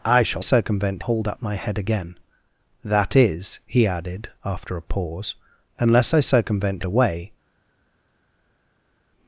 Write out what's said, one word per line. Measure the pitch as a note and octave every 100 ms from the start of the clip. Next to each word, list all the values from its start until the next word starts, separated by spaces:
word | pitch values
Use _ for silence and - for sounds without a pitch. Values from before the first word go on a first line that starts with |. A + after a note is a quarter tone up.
"I | A2 B2
shall | A#2 -
circumvent | - B2 G#2+ G2+ G2 G2
hold | - A2+ G#2
up | -
my | A2 G#2
head | - G#2
again | G2 G#2+ F2 - _ _ _ _ _ _
that | G2+ G#2 G2
is," | C3+ A2+ D#2+ F#2+ - _
he | B2+ G#2+
added | F2 F2 F#2 - _
after | G2+ F#2 - F2
a |
pause, | - G2 E2+ E2+ - - _ _ _ -
"unless | A#2+ A#2 -
I | D#3+
circumvent | - B2+ - G2+ G2 G2
away." | F#2 G#2+ A#2 E2+ F2+ _ _ _ _ _ _ _ _ _ _ _ _ _ _ _ _ _ _ _